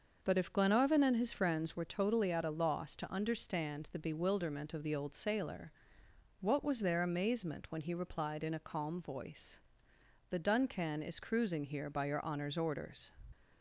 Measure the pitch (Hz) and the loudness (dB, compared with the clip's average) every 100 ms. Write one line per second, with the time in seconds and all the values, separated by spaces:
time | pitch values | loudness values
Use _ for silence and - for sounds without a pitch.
0 | _ _ - 185 180 - 196 220 277 311 | _ _ 2 2 2 4 6 6 6 6
1 | 269 233 233 - 180 160 160 - 165 - | 6 4 2 2 2 2 0 -2 -4 0
2 | 196 226 196 165 165 156 165 147 160 - | 2 4 2 2 0 2 2 2 -2 -6
3 | - 190 208 233 - 175 151 147 - 165 | -4 -2 0 0 0 0 -2 -4 -6 -6
4 | 160 156 180 202 170 143 147 160 151 147 | -4 0 0 2 -2 -4 -6 -4 -2 -2
5 | 143 - 214 214 160 - 160 - - - | -2 -4 -2 0 -2 -6 -12 -18 -20 -20
6 | - - - _ 190 277 294 247 190 170 | -20 -20 -20 _ 0 2 2 0 2 2
7 | 180 175 208 240 170 139 - 160 151 175 | 2 2 0 0 -2 -8 -6 -6 -4 -4
8 | 180 - 151 151 160 160 - 160 151 175 | -4 -4 -4 -2 -4 -4 -4 -4 -2 -4
9 | 160 131 - 156 - - - _ _ - | -6 -8 -8 -6 -8 -8 -20 _ _ -20
10 | - - _ 180 165 226 262 - 160 151 | -20 -20 _ -2 2 2 2 0 -2 -2
11 | 156 - - 226 226 160 139 143 147 147 | -2 -6 0 0 2 0 -2 -4 -4 -2
12 | 143 147 - 147 147 165 160 143 - - | 0 -2 -2 -2 -2 0 0 -2 -6 -8
13 | - - - - - - | -10 -12 -16 -18 -20 -20